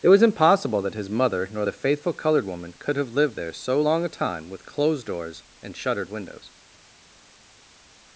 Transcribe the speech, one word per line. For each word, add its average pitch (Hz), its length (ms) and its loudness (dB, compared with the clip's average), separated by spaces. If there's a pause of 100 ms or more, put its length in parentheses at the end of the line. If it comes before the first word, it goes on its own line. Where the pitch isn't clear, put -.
It 160 60 6
was 196 140 8
impossible 165 580 4
that 95 140 -4
his 101 160 -6
mother 104 400 0
nor 107 160 -2
the 101 80 -2
faithful 143 400 -2
colored 151 340 2
woman 87 260 -8
could - 220 -4
have 135 160 -4
lived 131 260 0
there 82 180 -6
so 135 280 -2
long 160 260 2
a 170 40 -4
time 87 400 -6
with 95 160 -14
closed 147 420 -2
doors 85 380 -8 (180)
and 95 140 -12
shuttered 101 340 -4
windows. 101 400 -12 (1700)